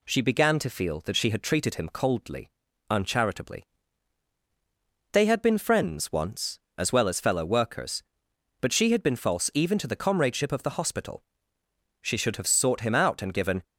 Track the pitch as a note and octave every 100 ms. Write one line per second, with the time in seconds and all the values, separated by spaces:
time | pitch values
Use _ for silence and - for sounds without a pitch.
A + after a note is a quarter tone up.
0 | - C#3 B2 B2 D3+ D#3 B2 - F#2 D2+
1 | - G2+ A#2 G#2+ - D#3 A#2+ - D#2+ -
2 | C3 B2 - C2 - _ _ _ _ G#2+
3 | F#2+ B2 G#2+ - - - - _ _ _
4 | _ _ _ _ _ _ _ _ _ _
5 | _ G3+ G#3+ A3+ A#3 A3 - A3+ F#2+ D#2
6 | - D#2 E2 - - - _ - F2+ B2
7 | G2+ F2 - F2+ D#2+ A#2 A#2 - B1+ -
8 | _ _ _ _ _ _ B2+ - A3+ A3+
9 | D3+ B2 - F2 - C#3+ E3+ G#3 B2+ G#2+
10 | F#3+ G3 C3+ - C#3+ C#3 C#3+ - - -
11 | - - _ _ _ _ _ _ _ _
12 | - A2 A#2+ G#2 F#2+ - B2+ B2 A2+ B2
13 | F3 - F#2+ F#2 F#2 F#2 -